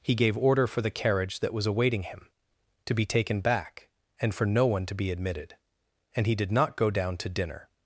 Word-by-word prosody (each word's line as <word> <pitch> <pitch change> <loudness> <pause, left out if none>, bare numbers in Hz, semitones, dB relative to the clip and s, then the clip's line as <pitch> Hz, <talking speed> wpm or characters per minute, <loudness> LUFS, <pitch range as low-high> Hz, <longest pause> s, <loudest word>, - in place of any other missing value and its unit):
He 125 - +1
gave 110 -2 +3
order 135 -1 +4
for 115 +2 -3
the 110 -1 -1
carriage 95 -2 0
that - - -2
was 110 -2 -1
awaiting 115 0 +2
him - - -13 0.6
to - - -1
be 110 -1 +1
taken 105 0 0
back, - - -1 0.3
and 115 -3 0
for 110 - 0
no 110 +5 +4
one 100 -7 +1
to 100 - -6
be 95 -1 -2
admitted, 90 0 -6 0.6
and 115 - +1
he 115 +1 +2
did 105 -2 -2
not 145 +7 +3
go 110 - +2
down 95 -3 -2
to - - -5
dinner. 90 - -6
110 Hz, 220 wpm, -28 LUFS, 95-115 Hz, 0.6 s, order